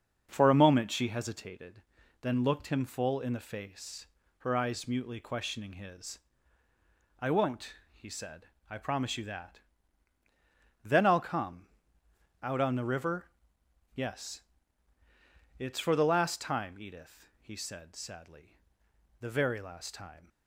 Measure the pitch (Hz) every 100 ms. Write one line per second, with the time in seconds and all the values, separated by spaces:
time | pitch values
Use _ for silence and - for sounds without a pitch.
0 | _ _ _ - 139 139 151 131 107 -
1 | 120 117 117 110 95 92 87 107 _ _
2 | _ _ 123 123 123 147 - 139 127 -
3 | 123 135 123 120 - 107 101 95 - -
4 | - _ _ _ 127 123 120 120 - 123
5 | 120 117 - 120 - - 101 90 98 90
6 | - - _ _ _ _ _ _ _ _
7 | _ _ 131 175 180 117 - - _ _
8 | 107 - 95 80 - _ _ 107 - 139
9 | 123 - 104 95 87 - _ _ _ _
10 | _ _ _ _ _ _ _ _ 107 151
11 | 202 175 - 170 98 87 - _ _ _
12 | _ _ _ _ 123 131 135 127 120 131
13 | 165 175 - _ _ _ _ _ _ -
14 | 127 - - - _ _ _ _ _ _
15 | _ _ _ _ _ - 131 - - 160
16 | 151 170 170 - - 131 95 95 104 90
17 | 80 - - _ - 104 - 92 80 -
18 | - 87 80 78 80 _ _ _ _ _
19 | _ _ 117 120 135 110 95 85 - -
20 | 92 78 85 _